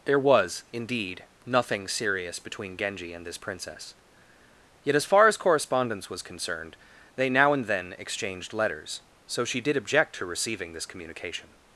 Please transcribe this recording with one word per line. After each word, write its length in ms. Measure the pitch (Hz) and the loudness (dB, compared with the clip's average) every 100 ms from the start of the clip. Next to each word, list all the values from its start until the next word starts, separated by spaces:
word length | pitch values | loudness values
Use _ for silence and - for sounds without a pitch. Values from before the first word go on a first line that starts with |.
There 140 | - 143 | 4 4
was, 440 | 135 123 90 - - | 6 6 6 -4 -10
indeed, 540 | 120 113 123 92 90 - _ | -10 -4 -4 -4 -8 -16 _
nothing 420 | - 127 - 107 95 | 0 0 2 -4 -4
serious 520 | - 110 95 87 - | -2 0 -2 -4 -10
between 380 | - - 98 92 | -12 -10 -10 -4
Genji 360 | 101 98 87 | -6 -4 -10
and 120 | 85 | -10
this 120 | 85 82 | -12 -10
princess; 580 | - 90 - 76 - - _ _ _ _ _ _ _ _ | -10 -10 -12 -14 -18 -20 _ _ _ _ _ _ _ _
yet, 120 | 143 | 2
as 100 | 143 | 2
far 220 | - 196 220 | 6 8 8
as 100 | 208 | 6
correspondence 720 | 190 151 - 131 123 101 - | 4 4 4 0 0 -4 -8
was 120 | 90 | -12
concerned, 560 | - 87 - 82 80 - - - - | -12 -10 -6 -6 -8 -16 -20 -20 -14
they 140 | - 131 | -2 2
now 240 | 131 143 | 6 6
and 120 | 143 | 6
then 280 | 107 98 90 95 | 2 -2 -2 -12
exchanged 560 | 104 - 104 92 85 | -10 -6 -6 -6 -8
letters, 480 | 110 107 78 - - _ _ - | -2 0 -2 -10 -14 _ _ -8
so 180 | - | -4
she 160 | 120 127 | -2 -2
did 160 | 113 139 | -2 -2
object 380 | 101 143 156 | 2 2 2
to 100 | - | -4
receiving 480 | 92 85 - 104 85 | -6 -4 -4 -6 -8
this 120 | 82 | -10
communication. 720 | - 92 82 82 90 - - - _ | -12 -12 -14 -10 -10 -10 -14 -20 _